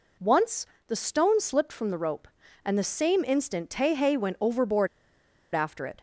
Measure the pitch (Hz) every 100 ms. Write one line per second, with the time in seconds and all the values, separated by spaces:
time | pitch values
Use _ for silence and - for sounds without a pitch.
0 | _ _ 190 285 453 - - _ _ 220
1 | - 302 359 440 - 269 302 - 220 175
2 | 160 147 - _ - - - 202 190 -
3 | 311 381 269 277 - 180 165 - 285 294
4 | 277 285 196 - 220 233 226 208 190 _
5 | _ _ _ _ _ 160 156 - 135 -